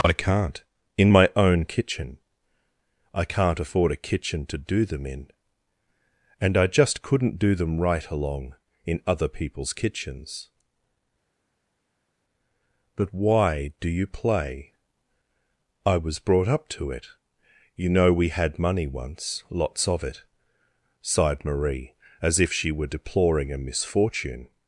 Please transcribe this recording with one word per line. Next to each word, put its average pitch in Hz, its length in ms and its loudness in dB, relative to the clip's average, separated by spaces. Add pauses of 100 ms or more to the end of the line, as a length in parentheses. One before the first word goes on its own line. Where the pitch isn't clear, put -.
"I 87 100 4
can't, 95 500 0 (340)
in 101 160 8
my 95 240 10
own 90 300 4
kitchen; - 540 -6 (920)
I 98 120 0
can't 90 340 0
afford 87 320 2
a - 140 -8
kitchen 82 400 -4
to - 120 -8
do 95 280 0
them 71 200 -8
in. 67 240 -12 (1080)
And 95 180 2
I 92 100 4
just - 340 2
couldn't 127 380 0
do 101 160 2
them 80 240 -2
right 85 320 0
along 71 440 -6 (300)
in 82 220 -2
other 82 220 0
people's - 440 -8
kitchens." - 760 -10 (2500)
"But 98 160 -2
why 92 680 2
do 87 80 -2
you 87 180 0
play?" 73 680 -4 (1080)
"I 95 140 2
was 80 220 -6
brought 92 280 2
up 147 220 -2
to 71 200 -8
it. 62 180 -10 (680)
You 87 140 -2
know 90 240 6
we 85 160 2
had 80 280 -2
money 87 280 0
once, 65 640 -10
lots - 380 -2
of 87 160 -2
it," 62 180 -8 (800)
sighed 76 420 0
Marie, 71 500 -4 (280)
as 82 180 2
if 87 120 2
she - 200 -4
were 76 140 -4
deploring 76 680 0
a 69 60 -6
misfortune. 65 920 -4 (200)